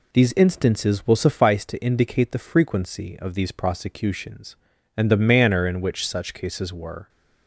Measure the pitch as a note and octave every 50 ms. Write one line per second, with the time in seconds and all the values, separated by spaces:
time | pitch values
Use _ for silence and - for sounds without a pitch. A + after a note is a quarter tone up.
0 | _ _ _ B2+ B2+ B2 - - F#3+ F#3 - - - A#2+ A2 - - G#2 G2+ F#2+
1 | - - A2+ - - D3+ - - - G#2+ G#2 G2 - - - - - B2 B2 A#2+
2 | B2 - - B2+ B2 - - A#2+ - - - E3 E3 - - G2 F#2 - - -
3 | F#2 - - - - F#2 F2+ G2 F#2+ F2+ - - - F#2 F2 - - F#2+ _ -
4 | - G#2 F#2 - - - G#2 G#2 G#2+ - - _ _ _ _ _ _ _ _ -
5 | A2 G#2+ G#2+ G2+ G#2+ A2+ A#2+ B2+ B2 A2 F#2+ F2+ F2+ F2+ F2+ F#2 F#2 F#2+ - -
6 | - - - F2+ F2 - - - - F#2 - - G2 F2+ F2 E2+ E2 E2 E2 E2+
7 | - _ _ _ _ _ _ _ _